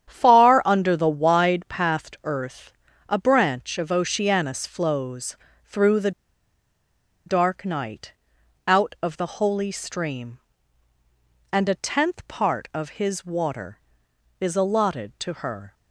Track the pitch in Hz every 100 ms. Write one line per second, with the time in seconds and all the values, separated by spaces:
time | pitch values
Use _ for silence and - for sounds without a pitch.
0 | _ - 262 233 240 262 - 196 185 170
1 | 160 151 156 170 175 180 - - 175 160
2 | - - 156 139 131 - - _ _ _
3 | - 202 254 262 170 123 - - 160 180
4 | 175 - 202 190 143 131 - - 165 143
5 | 127 123 - - _ _ _ 202 202 214
6 | 196 190 _ _ _ _ _ _ _ _
7 | _ _ - 185 180 185 196 156 117 107
8 | - _ _ _ _ _ - 190 220 -
9 | 175 - 175 - 208 202 202 190 - 180
10 | 160 131 120 120 _ _ _ _ _ _
11 | _ _ _ _ _ 196 196 190 - -
12 | 320 - - - 190 120 - 156 151 -
13 | 202 190 180 170 160 127 92 110 _ _
14 | _ _ _ _ 185 180 190 220 208 131
15 | 104 _ - 165 139 104 101 _ _